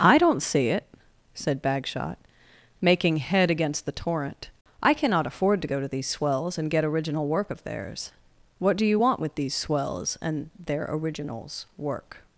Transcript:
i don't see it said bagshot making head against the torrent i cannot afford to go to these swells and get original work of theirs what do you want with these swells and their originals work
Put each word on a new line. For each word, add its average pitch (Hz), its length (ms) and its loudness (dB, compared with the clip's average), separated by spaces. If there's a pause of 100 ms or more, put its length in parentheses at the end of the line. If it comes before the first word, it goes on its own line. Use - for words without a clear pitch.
i 208 140 8
don't 320 240 4
see 131 280 2
it 175 180 -2 (480)
said 135 260 -2
bagshot 139 560 -2 (640)
making 175 360 4
head 175 340 2
against 151 340 -2
the 151 60 -4
torrent - 580 -6 (320)
i 294 140 4
cannot 196 320 2
afford 190 340 2
to 147 60 -4
go 139 160 -2
to 139 80 -4
these 135 200 -4
swells 147 480 -2
and 156 140 -2
get 156 140 2
original 156 420 -2
work 165 260 -2
of - 140 -10
theirs 104 480 -10 (460)
what 190 180 2
do 214 80 2
you 208 160 4
want 233 220 2
with 151 160 -4
these 139 180 -2
swells - 640 -4
and 156 380 -4
their 156 320 -4
originals 151 760 -6 (100)
work - 460 -8 (140)